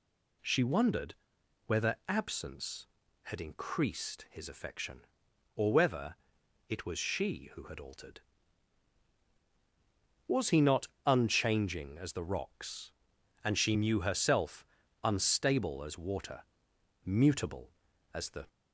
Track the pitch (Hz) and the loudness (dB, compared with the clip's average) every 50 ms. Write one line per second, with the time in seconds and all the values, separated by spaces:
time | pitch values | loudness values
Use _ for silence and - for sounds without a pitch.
0 | _ _ _ _ _ _ _ _ - - - - 123 120 147 202 247 233 - 85 | _ _ _ _ _ _ _ _ -4 -2 2 2 2 2 2 2 2 2 2 0
1 | 73 71 - _ _ _ _ _ _ _ _ _ _ - 110 110 107 113 - _ | -4 -6 -12 _ _ _ _ _ _ _ _ _ _ 0 2 2 2 2 0 _
2 | _ - 190 220 - - - - - 135 - - - - - - - _ _ _ | _ -2 -2 -2 -2 -4 -8 -6 -6 -10 -10 -10 -10 -10 -10 -12 -16 _ _ _
3 | _ _ _ _ _ - 110 92 85 78 - - - - - - 156 107 - - | _ _ _ _ _ -10 -8 -6 -8 -10 -8 -10 -8 -4 0 0 0 0 0 -6
4 | - - - - - - - - 78 80 73 - - 71 - - - - 67 65 | -8 -10 -10 -14 -18 -16 -14 -12 -12 -12 -12 -10 -10 -10 -8 -10 -10 -10 -12 -16
5 | - _ _ _ _ _ _ _ _ _ _ - 104 107 110 156 180 165 92 71 | -20 _ _ _ _ _ _ _ _ _ _ 0 0 4 6 6 4 4 0 -4
6 | 69 78 - _ _ _ _ _ _ _ _ _ _ _ 110 - - 90 82 - | -8 -10 -12 _ _ _ _ _ _ _ _ _ _ _ -6 -6 -4 -6 -6 -4
7 | - - - - 196 214 123 78 71 - - - 71 - - - 71 65 67 - | -4 -4 -2 -2 -2 -2 -2 -6 -10 -14 -14 -14 -12 -12 -12 -12 -12 -14 -14 -16
8 | - - - - _ _ _ _ _ _ _ _ _ _ _ _ _ _ _ _ | -16 -16 -18 -20 _ _ _ _ _ _ _ _ _ _ _ _ _ _ _ _
9 | _ _ _ _ _ _ _ _ _ _ _ _ _ _ _ _ _ _ _ _ | _ _ _ _ _ _ _ _ _ _ _ _ _ _ _ _ _ _ _ _
10 | _ _ _ _ _ - 240 262 233 - 180 156 147 139 135 127 - - _ _ | _ _ _ _ _ 0 0 0 2 4 6 6 8 6 6 4 0 -6 _ _
11 | _ 143 135 127 120 107 - - - 113 110 110 104 90 82 82 71 69 71 82 | _ 4 6 6 6 4 2 2 2 2 2 2 2 0 -2 -6 -8 -10 -10 -10
12 | 92 82 - 92 85 85 98 80 65 - _ _ - - - - - - _ _ | -10 -8 -6 -6 -4 -2 -2 -4 -4 -8 _ _ -12 -12 -10 -12 -14 -16 _ _
13 | _ _ _ _ _ _ _ _ - 107 104 - - 113 110 107 107 110 113 101 | _ _ _ _ _ _ _ _ -2 -2 0 2 2 2 2 2 4 2 2 2
14 | 85 101 92 - - - 143 107 82 - - - - _ _ _ _ _ _ _ | 2 0 -2 0 2 2 4 2 2 -2 -8 -18 -20 _ _ _ _ _ _ _
15 | - 113 104 95 - - - - - 139 139 131 98 82 69 67 73 76 - - | 0 0 2 2 2 2 0 2 2 2 2 2 0 -2 -4 -6 -8 -8 -10 -8
16 | 80 92 98 92 - - - - - _ _ _ _ _ _ _ _ _ _ _ | -6 -4 -4 -4 -4 -8 -12 -14 -14 _ _ _ _ _ _ _ _ _ _ _
17 | _ 92 95 110 135 147 139 - - 80 76 64 60 - _ _ _ _ _ _ | _ 0 4 6 6 6 6 4 -2 -4 -6 -10 -14 -16 _ _ _ _ _ _
18 | _ _ - 82 - - - - 71 - _ _ _ _ | _ _ -8 -8 -8 -6 -8 -10 -12 -12 _ _ _ _